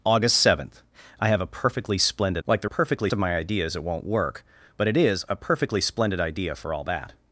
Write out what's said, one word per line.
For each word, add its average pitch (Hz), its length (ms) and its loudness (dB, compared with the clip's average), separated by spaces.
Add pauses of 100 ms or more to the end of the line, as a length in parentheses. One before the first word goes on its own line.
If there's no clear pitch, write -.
August 113 360 4
seventh. 80 420 2 (380)
I 107 80 0
have 107 140 2
a 90 60 -4
perfectly - 520 -4
splendid 95 460 0
like 110 140 2
the 107 80 -6
perfectly 110 460 -2
of 110 60 -2
my 90 180 0
ideas 85 400 -2
it 78 80 -6
won't 85 200 -4
work, 101 400 -2 (320)
but 104 120 2
it 110 80 2
is 117 320 4
a 98 80 -2
perfectly 143 440 0
splendid 92 380 0
idea 82 380 -2
for 80 180 -6
all 73 100 -6
that. 76 280 -6 (180)